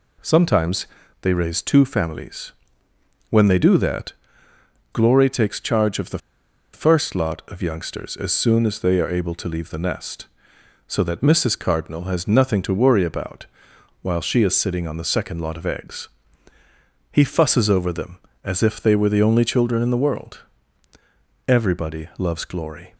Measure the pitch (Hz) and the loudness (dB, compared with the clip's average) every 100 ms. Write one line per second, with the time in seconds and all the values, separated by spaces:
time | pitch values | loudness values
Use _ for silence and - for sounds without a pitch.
0 | _ _ - 160 175 95 82 90 - - | _ _ 0 2 4 2 2 -4 -8 -18
1 | _ _ 95 90 85 82 - 143 135 107 | _ _ 0 0 0 -4 2 4 4 0
2 | 82 80 71 - - _ _ _ _ _ | -2 -6 -12 -14 -16 _ _ _ _ _
3 | _ _ _ 110 104 92 151 170 85 52 | _ _ _ 4 4 6 4 4 2 -2
4 | - - _ _ _ _ _ _ _ - | -10 -18 _ _ _ _ _ _ _ 0
5 | 117 131 135 - 107 - - 113 107 98 | 4 4 4 2 -2 -2 -2 0 0 -2
6 | 95 90 _ _ _ _ _ - 156 160 | -6 -8 _ _ _ _ _ -2 2 2
7 | - 92 80 80 - 95 85 80 - - | 0 -2 -2 -4 -12 -6 -6 -6 -10 -10
8 | - - - - 117 113 113 - 92 92 | -12 -8 -4 0 2 2 2 0 0 2
9 | 80 90 85 85 90 82 80 80 90 - | 0 -2 -4 -6 -6 -6 -6 -4 -4 -4
10 | - - - _ _ _ _ _ _ - | -10 -14 -18 _ _ _ _ _ _ -2
11 | 87 85 139 160 117 - - 80 80 82 | -2 0 2 2 0 -2 -2 -2 -4 -10
12 | 92 92 92 117 127 104 - 98 131 113 | -6 -4 2 2 2 -2 -2 0 2 2
13 | 85 78 - - - _ _ _ _ _ | 0 -4 -8 -14 -20 _ _ _ _ _
14 | 95 85 - 123 101 - 98 90 85 80 | -4 -4 0 0 2 0 -2 -4 -4 -6
15 | 85 113 - 85 80 82 90 78 - - | -4 -4 -4 -6 -6 -4 -6 -6 -10 -16
16 | - _ _ _ _ _ _ _ _ _ | -16 _ _ _ _ _ _ _ _ _
17 | _ - 143 - 147 127 104 95 90 85 | _ 2 2 2 2 2 2 2 0 -6
18 | 82 85 _ _ 98 92 107 - 113 104 | -8 -12 _ _ -8 0 0 2 0 2
19 | 104 104 107 113 117 127 120 117 120 123 | 2 4 4 4 2 0 0 0 -2 0
20 | 143 113 - - - _ _ _ _ _ | -2 -4 -10 -20 -20 _ _ _ _ _
21 | _ _ _ _ - 123 110 87 80 80 | _ _ _ _ 0 2 2 -2 -4 -6
22 | 80 - 90 82 - 90 78 78 87 | -12 -4 -4 -4 -6 -8 -8 -12 -18